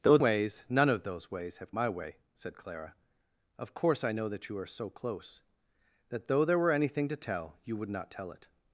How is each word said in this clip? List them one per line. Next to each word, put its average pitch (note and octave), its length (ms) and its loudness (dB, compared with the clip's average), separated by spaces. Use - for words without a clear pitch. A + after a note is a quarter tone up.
"Though D3 180 10
ways, G#2+ 480 2
none C#3 200 6
of A2 140 2
those F2+ 280 -8
ways F2 280 -8
have - 140 -14
my A#2 160 0
way," D#2 280 -6
said - 200 -12
Clara. E2 400 -12
"Of - 160 -12
course E3 300 0
I A2+ 100 -2
know A2 160 -4
that G2+ 200 -8
you G#2 100 -6
are F2+ 80 -6
so G#2+ 220 -8
close - 540 -10
that A#2 180 -8
though C#3 180 4
there F3 140 2
were E3+ 120 2
anything D3 380 0
to D3 80 -4
tell E2+ 460 -8
you A#2 140 -6
would G#2 120 -6
not F#2+ 220 -6
tell F#2+ 200 -10
it." - 180 -20